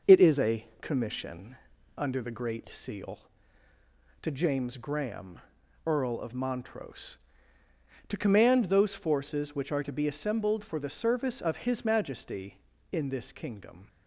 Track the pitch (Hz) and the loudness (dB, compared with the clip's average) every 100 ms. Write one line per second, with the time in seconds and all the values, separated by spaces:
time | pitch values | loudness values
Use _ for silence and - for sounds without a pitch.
0 | - 185 170 143 113 113 - - - 139 | 10 10 10 6 2 0 -6 -16 -4 -2
1 | 110 - 73 85 104 131 - - - - | -2 -6 -10 -12 -16 -18 -20 -20 -20 -6
2 | 143 127 120 117 120 113 - - - 101 | -4 -2 -6 -4 -4 -6 -10 -12 -10 -8
3 | 92 104 _ _ _ _ _ _ _ _ | -10 -12 _ _ _ _ _ _ _ _
4 | _ _ 165 135 160 135 123 120 127 147 | _ _ -6 0 0 0 -2 -6 -6 -4
5 | 131 95 95 85 - _ _ _ - 151 | -4 -8 -12 -16 -20 _ _ _ -2 0
6 | 127 117 113 120 131 127 - - - - | 0 -4 -6 -4 -4 -4 -8 -14 -14 -14
7 | - - _ - _ _ _ _ _ - | -16 -16 _ -20 _ _ _ _ _ -20
8 | - 190 208 202 240 254 185 196 202 - | -8 0 4 6 6 4 4 4 2 0
9 | 160 143 139 147 147 143 135 143 143 135 | 0 0 0 -4 -2 -4 -2 -2 -2 -2
10 | 147 - 208 226 208 214 - 156 143 - | -2 -2 -2 0 0 -2 -4 -6 -6 -2
11 | 226 240 262 - 165 156 240 240 220 220 | 0 0 -2 -2 -4 -2 -2 -2 0 0
12 | 180 120 - 101 98 - _ _ _ 175 | -2 -8 -6 -8 -8 -16 _ _ _ -4
13 | 143 127 - - 147 104 95 85 104 _ | -2 -4 -8 -10 -10 -10 -14 -18 -20 _